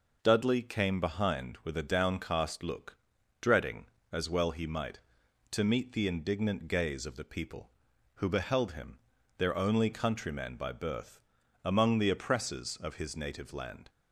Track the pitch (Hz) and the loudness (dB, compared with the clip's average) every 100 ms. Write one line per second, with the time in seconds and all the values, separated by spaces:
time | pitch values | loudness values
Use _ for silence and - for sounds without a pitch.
0 | _ _ 110 113 123 127 117 - 98 95 | _ _ 6 6 6 2 0 0 2 2
1 | 85 92 98 69 64 57 82 80 73 92 | 0 0 0 0 -6 -10 -6 -6 0 2
2 | 92 92 - 85 80 - 82 - - _ | 2 0 -2 0 0 -4 -6 -6 -10 _
3 | _ _ _ _ 120 107 71 57 - _ | _ _ _ _ 4 4 4 -10 -16 _
4 | _ 85 82 87 85 78 80 80 65 - | _ -6 0 2 2 0 -4 -4 -6 -10
5 | _ _ _ _ _ - 104 123 123 113 | _ _ _ _ _ 0 2 2 0 -2
6 | 98 85 80 101 107 98 80 90 80 69 | 0 0 -2 0 0 -2 -2 0 0 -4
7 | 76 65 73 - 78 - - _ _ _ | -8 -10 -8 -8 -8 -10 -16 _ _ _
8 | _ - 98 95 - 131 110 78 62 - | _ -4 0 0 0 0 0 -6 -14 -16
9 | _ _ _ - 90 87 95 113 110 110 | _ _ _ -2 0 2 2 4 2 0
10 | 117 110 85 71 62 62 65 60 82 62 | -2 -2 -6 -6 -8 -6 -8 -4 -6 -6
11 | - - _ _ _ _ 92 98 113 113 | -10 -20 _ _ _ _ 0 4 4 4
12 | 101 90 - 123 - 67 62 - 80 - | 4 2 0 0 0 -8 -8 -8 -8 -6
13 | 76 78 73 - 69 69 62 52 - _ | -8 -6 -8 -8 -10 -10 -10 -12 -20 _
14 | _ | _